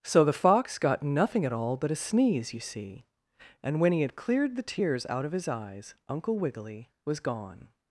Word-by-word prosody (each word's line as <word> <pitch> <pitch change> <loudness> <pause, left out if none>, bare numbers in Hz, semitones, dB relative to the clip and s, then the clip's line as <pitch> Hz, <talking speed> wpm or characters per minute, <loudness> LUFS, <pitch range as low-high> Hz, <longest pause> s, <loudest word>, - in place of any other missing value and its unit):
So 165 - +7
the 150 0 +3
fox 200 - +4
got 145 -3 +1
nothing 190 +10 +2
at 130 - -2
all 115 +3 -2
but 150 +3 -2
a - - 0
sneeze, 215 - +2
you 115 - -9
see, 105 -1 -10 0.6
and 145 +3 -2
when 175 +1 +6
he 165 -3 +2
had 135 -5 -2
cleared 255 +2 0
the 260 - -4
tears 150 - -1
out 130 +3 -3
of 150 - -6
his 185 -1 -4
eyes 105 -6 -7 0.2
Uncle 190 +11 -3
Wiggily 110 - -6 0.2
was 150 +1 -3
gone. 105 - -7
150 Hz, 205 wpm, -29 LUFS, 115-185 Hz, 0.6 s, So